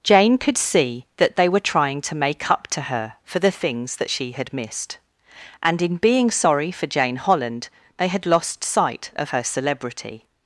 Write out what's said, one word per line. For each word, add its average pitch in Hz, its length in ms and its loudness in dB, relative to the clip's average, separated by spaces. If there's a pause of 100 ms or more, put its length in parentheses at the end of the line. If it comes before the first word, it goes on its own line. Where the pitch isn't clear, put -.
Jane 214 360 6
could 277 180 0
see 127 480 0 (120)
that - 180 2
they 180 120 4
were 185 120 2
trying 143 420 0
to - 140 -6
make 147 340 -2
up - 200 0
to - 120 -4
her 113 420 -6
for - 140 -8
the 185 140 4
things 123 460 -6
that - 140 -4
she 123 220 -6
had 123 220 -8
missed. - 440 -10 (640)
And 170 200 2
in 175 160 0
being 240 320 4
sorry 160 420 2
for - 140 -4
Jane 127 320 -2
Holland 120 500 0 (300)
they 180 100 -2
had 185 180 -4
lost - 380 0
sight - 540 -2
of 147 140 -4
her 123 140 0
celebrity. 127 840 -6 (180)